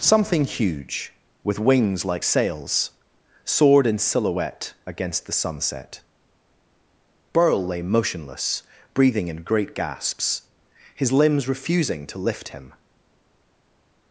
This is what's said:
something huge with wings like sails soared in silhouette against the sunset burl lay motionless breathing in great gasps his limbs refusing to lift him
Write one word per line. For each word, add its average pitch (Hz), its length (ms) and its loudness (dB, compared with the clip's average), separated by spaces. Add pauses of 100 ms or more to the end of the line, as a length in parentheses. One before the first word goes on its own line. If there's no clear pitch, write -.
something 196 420 4
huge 85 680 -4 (300)
with 104 160 -2
wings 110 440 2
like 90 220 -4
sails 85 680 -2 (520)
soared 143 420 6
in 107 140 0
silhouette 90 760 -2 (140)
against 90 400 -6
the 95 60 -6
sunset - 720 -6 (1300)
burl 139 340 4
lay 87 140 -4
motionless 87 840 -2 (300)
breathing 113 340 4
in 82 160 -8
great 104 320 0
gasps - 680 -4 (520)
his 127 160 -2
limbs 143 380 4
refusing 127 580 -2
to - 120 -10
lift 110 300 -4
him 67 260 -16 (1400)